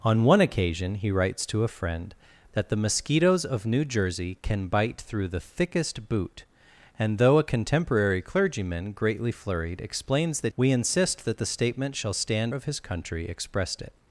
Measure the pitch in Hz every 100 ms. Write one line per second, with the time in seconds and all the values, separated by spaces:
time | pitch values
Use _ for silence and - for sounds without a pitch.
0 | 113 113 117 202 185 - 90 82 92 101
1 | 107 95 92 - - 107 113 - 87 82
2 | 90 - - - - - - 107 107 -
3 | - 151 175 185 - 120 110 120 151 117
4 | 92 87 90 92 - 104 92 104 113 -
5 | - 107 95 87 - - 175 175 160 -
6 | 107 110 87 - - _ _ _ - -
7 | 110 104 123 151 151 120 107 147 175 113
8 | 101 92 - 185 196 120 92 85 98 101
9 | 110 110 117 - 104 87 82 85 - -
10 | - 135 165 147 117 - 131 131 113 180
11 | 185 - - 110 110 - 120 120 139 135
12 | 107 95 - 110 117 135 151 143 - 85
13 | - 82 85 87 - 101 90 - - _
14 | _